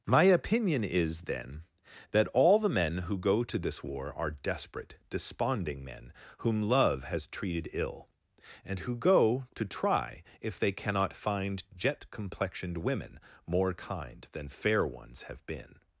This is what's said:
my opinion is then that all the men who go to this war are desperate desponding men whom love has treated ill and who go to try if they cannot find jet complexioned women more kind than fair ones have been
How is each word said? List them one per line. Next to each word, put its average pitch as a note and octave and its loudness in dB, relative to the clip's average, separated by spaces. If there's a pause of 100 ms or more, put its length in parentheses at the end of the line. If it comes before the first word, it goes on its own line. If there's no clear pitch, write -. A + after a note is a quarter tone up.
my C3+ 6
opinion F#3 4
is D#2+ 2
then C2+ -6 (480)
that G#2+ 4
all E3+ 6
the G#3+ 2
men F2 2
who F#2 -2
go G2+ 2
to - -2
this E2+ -4
war C#2 -6
are D#2 -2
desperate - -8 (120)
desponding F2 -2
men A#1+ -14 (260)
whom A2 2
love G#2 2
has E2 -4
treated E2+ -4
ill D2 -4 (560)
and F#2+ -4
who A#2+ -4
go B2+ 4
to A2 -2
try D#2+ -2 (160)
if A2 -6
they G#2 2
cannot G2 0
find G2 -2 (120)
jet C3+ -2
complexioned F2+ -6
women E2 -4 (260)
more F2+ 2
kind C2+ -8
than D2 -8
fair G#2+ 0
ones A#1+ -10
have - -12
been - -12 (180)